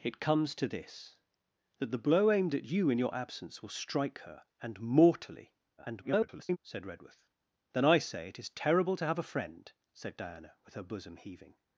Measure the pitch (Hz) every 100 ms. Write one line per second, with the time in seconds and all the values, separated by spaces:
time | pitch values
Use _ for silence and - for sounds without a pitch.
0 | 123 - - 156 151 - 120 90 - -
1 | - _ _ _ _ _ _ _ 120 117
2 | 143 170 214 208 180 143 - 185 170 120
3 | 123 127 123 - 85 - 104 - - 147
4 | 139 - - 73 _ _ 117 98 117 135
5 | 170 - - - - _ _ _ - 113
6 | - 202 220 - - 180 - 101 92 85
7 | - _ _ _ _ _ _ 127 139 170
8 | - 87 87 - 117 - 151 175 180 190
9 | 160 165 160 143 85 82 - _ _ -
10 | 104 - 92 82 80 _ - 110 92 101
11 | 85 85 101 90 80 _ _